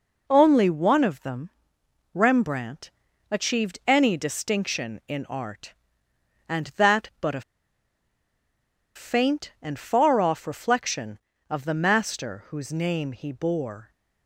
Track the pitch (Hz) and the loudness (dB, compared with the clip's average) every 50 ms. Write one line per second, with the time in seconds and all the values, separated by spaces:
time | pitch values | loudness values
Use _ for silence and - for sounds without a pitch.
0 | _ _ _ _ _ _ 269 277 311 320 294 247 202 185 165 147 165 196 262 302 | _ _ _ _ _ _ 6 8 8 8 8 6 6 4 2 2 2 2 4 4
1 | 277 196 139 - _ 139 127 123 147 185 _ _ _ _ _ _ _ _ _ _ | 2 0 -2 -4 _ -8 -8 -8 -10 -12 _ _ _ _ _ _ _ _ _ _
2 | _ _ _ 170 208 247 262 254 226 156 143 131 120 113 135 _ - - _ _ | _ _ _ 2 2 4 4 2 2 0 -4 -6 -6 -8 -12 _ -18 -20 _ _
3 | _ _ _ _ _ _ 208 202 - - 247 233 220 190 - - _ - 262 285 | _ _ _ _ _ _ -6 -4 -2 -2 0 0 -2 -2 -6 -6 _ 2 4 4
4 | 277 240 185 139 - 147 - - - - 214 202 190 - - - 117 113 110 - | 4 2 0 0 -4 -6 -6 -6 -4 -4 -4 -2 -2 -4 -6 -6 -6 -8 -10 -14
5 | _ - 147 143 135 - 127 135 123 107 101 _ - - _ _ _ _ _ _ | _ -8 -8 -8 -8 -8 -8 -8 -8 -10 -12 _ -20 -20 _ _ _ _ _ _
6 | _ _ _ _ _ _ _ _ _ - 165 165 151 139 _ - 208 202 208 220 | _ _ _ _ _ _ _ _ _ -6 -6 -6 -6 -8 _ 2 4 4 4 2
7 | - - _ _ - 156 131 135 - _ _ _ _ _ _ _ _ _ _ _ | -2 -10 _ _ -6 -4 -4 -6 -10 _ _ _ _ _ _ _ _ _ _ _
8 | _ _ _ _ _ _ _ _ _ _ _ _ _ _ _ _ _ _ _ - | _ _ _ _ _ _ _ _ _ _ _ _ _ _ _ _ _ _ _ -20
9 | - - - 240 247 269 294 294 - - _ _ - 151 143 - - - - 233 | -10 -2 -2 0 0 0 -2 -4 -8 -16 _ _ -10 -10 -10 -10 -6 -2 2 2
10 | 294 311 269 220 185 160 160 - - 160 143 - - - 240 247 - - - - | 4 4 4 4 2 0 0 -2 -6 -12 -12 -6 0 0 0 0 0 -6 -8 -6
11 | 117 107 104 - _ _ _ _ _ _ 151 147 131 160 160 160 165 131 147 165 | -8 -10 -12 -16 _ _ _ _ _ _ -8 -6 -4 -4 -2 0 2 2 2 2
12 | - - - - 135 117 95 104 - - - 151 135 - 151 160 170 175 170 160 | 0 -4 -10 -10 -10 -10 -10 -12 -14 -12 -12 -12 -10 -8 -6 -4 -4 -4 -4 -4
13 | 147 139 123 - - 147 131 - 165 170 170 165 139 113 104 104 110 _ _ _ | -6 -6 -8 -10 -10 -12 -8 -4 -4 -2 -2 -2 -4 -6 -10 -14 -18 _ _ _
14 | _ _ _ _ _ | _ _ _ _ _